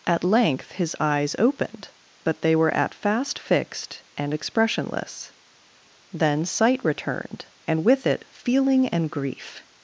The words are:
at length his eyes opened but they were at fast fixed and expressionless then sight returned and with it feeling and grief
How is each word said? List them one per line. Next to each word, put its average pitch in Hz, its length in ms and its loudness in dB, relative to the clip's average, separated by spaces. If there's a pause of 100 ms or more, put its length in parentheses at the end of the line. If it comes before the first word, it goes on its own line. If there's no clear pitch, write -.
at 170 180 0
length 185 500 2
his 170 260 -4
eyes 147 380 0
opened 220 520 -2 (340)
but - 180 -2
they 160 140 4
were 160 180 4
at - 200 0
fast 220 440 -2
fixed - 680 -2 (120)
and 143 180 -2
expressionless - 1000 -4 (800)
then 151 320 0
sight 240 380 0
returned - 640 -4 (200)
and 160 160 0
with 254 240 4
it - 240 0
feeling 262 580 2
and 165 220 0
grief - 540 -8 (200)